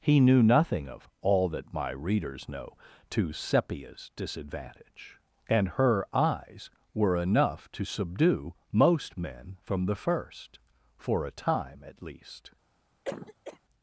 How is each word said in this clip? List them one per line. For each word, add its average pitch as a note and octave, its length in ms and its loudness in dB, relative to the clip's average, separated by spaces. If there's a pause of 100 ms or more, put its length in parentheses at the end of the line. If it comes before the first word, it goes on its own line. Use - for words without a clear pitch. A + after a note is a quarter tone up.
He D3 180 4
knew B2+ 220 8
nothing A2 480 4
of A#1+ 180 -16 (140)
all F#2 280 2
that D#2 240 -8
my C#2 180 -4
readers C#2+ 580 -4
know C2+ 260 -10 (360)
to F2+ 200 -2
Sepia's - 840 -4
disadvantage, D2 1040 -12 (280)
and G#2 220 2
her A#2+ 420 2
eyes A#2 600 -2 (240)
were G2+ 200 2
enough F2+ 580 0
to G2+ 120 -4
subdue F#2 720 0 (160)
most C#3+ 440 2
men D2 460 -8
from F#2 240 -2
the G2+ 100 0
first - 640 -6 (400)
for F#2+ 260 -2
a C#2+ 80 -6
time F2+ 540 -6
at - 160 -18
least. - 500 -16 (1300)